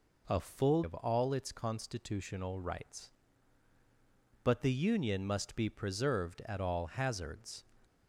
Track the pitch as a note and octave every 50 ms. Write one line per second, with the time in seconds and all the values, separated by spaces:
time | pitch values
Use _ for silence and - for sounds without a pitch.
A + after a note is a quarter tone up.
0 | _ _ _ _ _ - G#2 F2+ - - - - C3+ C#3 D3+ E3 E3+ - - -
1 | - A#2+ A#2 A#2+ B2+ C3+ C#3 C3 - - - - - A2+ A2+ G#2+ - - - A#2
2 | _ - G#2+ G2 - - G2+ F#2+ F#2 F#2 F#2 F#2+ F2+ F2 E2+ - - - - -
3 | - - _ _ _ _ _ _ _ _ _ _ _ _ _ _ _ _ _ _
4 | _ _ _ _ _ _ - - _ B2 A#2+ - - C3+ B2+ B2+ D#3+ G#3+ A#3 G#3+
5 | C#3+ G#2+ G2 F#2+ F#2+ G2 G2+ G2+ - - - - A2+ G#2 - - - G2+ F#2+ G2
6 | B2+ D3 B2+ G2 F2 E2+ - - - - G2+ F#2+ F#2+ F2+ F2 E2+ E2+ E2 - B2+
7 | C3+ C3 A#2 F#2+ E2+ D2 D#2 - - - - - - - - - - _ _ _
8 | _